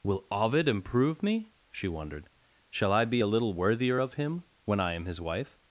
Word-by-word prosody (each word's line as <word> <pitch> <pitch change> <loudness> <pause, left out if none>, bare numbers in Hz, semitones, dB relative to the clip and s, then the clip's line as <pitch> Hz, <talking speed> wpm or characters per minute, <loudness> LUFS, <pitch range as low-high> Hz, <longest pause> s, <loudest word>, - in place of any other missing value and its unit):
"Will 100 -1 -1
Ovid 115 +10 +3
improve 125 - +2
me?" 220 +1 -1 0.2
she 100 - -5
wondered. 75 -3 -8 0.4
"Shall 95 - +1
I 110 +3 +5
be 120 +1 +2
a 110 - +4
little 110 0 +2
worthier 120 +8 +2
of 130 0 -1
him, 155 +4 -3 0.2
when 105 -2 +1
I 90 -2 +1
am 85 0 -6
his 90 -1 -6
wife?" 80 -1 -5
110 Hz, 200 wpm, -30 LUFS, 95-130 Hz, 0.4 s, I